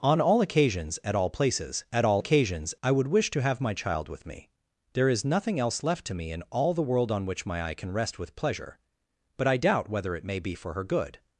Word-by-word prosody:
"On 150 +4 +5
all 200 +9 +6
occasions, 115 - +2
at 105 - -2
all 95 -3 +2
places, 135 -4 -1
at 120 0 +2
all 100 -1 +4
occasions, 100 - +2
I 130 - +2
would 135 0 +2
wish 215 +5 +4
to 150 - 0
have 135 -2 +1
my 130 -6 -1
child 80 -5 -3
with - - -13
me. - - -15 0.4
There 130 +1 +4
is 120 -6 +1
nothing 195 - 0
else 120 +1 -1
left 170 +3 -1
to - - -5
me 80 -2 -7
in 80 +1 -8
all 175 - 0
the 170 - 0
world 125 -5 +1
on 100 -2 -1
which 95 -1 -5
my 85 -1 -4
eye 80 -2 -5
can 95 - -9
rest 110 +2 -2
with - - -10
pleasure. - - -5 0.6
But 135 - 0
I 130 -1 +5
doubt 115 - +2
whether 100 -4 -3
it 85 - -10
may 95 0 -3
be 90 0 -6
for - - -9
her 95 - -3
good." 95 - -3
115 Hz, 245 wpm, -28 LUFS, 95-140 Hz, 0.6 s, all